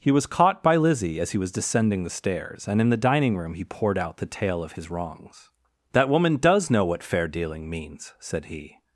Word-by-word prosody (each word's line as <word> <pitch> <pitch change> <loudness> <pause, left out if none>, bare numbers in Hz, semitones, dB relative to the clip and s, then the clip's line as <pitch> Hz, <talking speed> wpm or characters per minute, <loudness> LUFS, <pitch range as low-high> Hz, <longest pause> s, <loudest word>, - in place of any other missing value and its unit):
He - - +1
was 140 -1 +4
caught 185 +6 +3
by 160 0 +6
Lizzie 125 - +1
as 85 - -2
he - - -2
was 95 -2 -3
descending 105 -3 0
the 85 - -7
stairs, - - -6
and 105 +2 +2
in 115 - +4
the 120 - +3
dining 125 -2 +3
room 85 -1 -7
he 85 - -8
poured 100 -3 -2
out 85 -1 -6
the - - -6
tale 90 -5 -4
of 80 - -11
his 85 -3 -13
wrongs. 85 -2 -11 0.4
"That 135 +2 +5
woman 160 +1 +3
does 170 +3 +4
know 110 -4 +4
what 85 -1 -3
fair 85 -1 -1
dealing 80 0 -7
means," 75 -4 -11
said - - -7
he. 75 -2 -14
100 Hz, 230 wpm, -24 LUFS, 85-140 Hz, 0.4 s, by